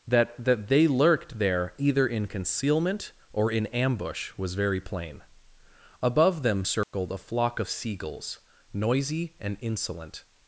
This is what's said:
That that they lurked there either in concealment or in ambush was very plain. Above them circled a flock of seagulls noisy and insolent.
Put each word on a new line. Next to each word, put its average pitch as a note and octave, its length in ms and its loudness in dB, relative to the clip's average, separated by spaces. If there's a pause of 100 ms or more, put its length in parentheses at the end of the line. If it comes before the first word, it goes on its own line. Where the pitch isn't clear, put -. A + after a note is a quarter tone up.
That A#2+ 360 2
that A2+ 240 2
they C#3+ 200 6
lurked C#3+ 500 4
there F#2 400 0
either C#3 300 2
in G#2+ 200 -2
concealment D3+ 840 -2 (200)
or G#2+ 200 0
in A2 160 0
ambush A#2+ 680 -2
was F#2 200 -2
very G2 260 2
plain. E2+ 420 -8 (760)
Above D#3 400 4
them G2+ 240 0
circled F#2+ 480 -2
a F#2+ 60 -6
flock A#2+ 420 -2
of G#2 100 -4
seagulls - 720 -8 (320)
noisy C3+ 680 -2
and G2+ 220 -6
insolent. F2 640 -6 (240)